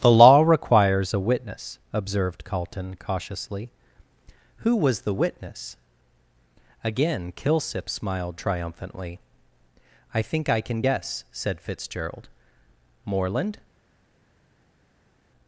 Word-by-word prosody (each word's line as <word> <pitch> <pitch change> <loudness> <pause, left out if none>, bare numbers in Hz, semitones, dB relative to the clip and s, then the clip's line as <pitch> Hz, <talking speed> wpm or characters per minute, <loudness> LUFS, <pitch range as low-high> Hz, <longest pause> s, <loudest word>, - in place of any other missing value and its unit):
"The 120 - +8
law 120 +5 +12
requires 105 - +4
a 100 - +2
witness," 120 +6 -3 0.2
observed 100 -3 -2
Calton, 95 0 -6
cautiously. 100 +5 -6 0.9
"Who 230 +1 +2
was 135 - +2
the 105 - -2
witness?" 95 - -4 1.1
Again 110 - -1
Kilsip 155 - -1
smiled 90 -4 -4
triumphantly. 90 -1 -6 0.9
"I 115 - +1
think 155 +8 -2
I 110 - +3
can 115 0 -5
guess," 135 +3 -1
said - - -4
Fitzgerald. - - -8 0.8
"Moreland?" 100 - -2
100 Hz, 95 wpm, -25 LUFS, 95-125 Hz, 1.1 s, law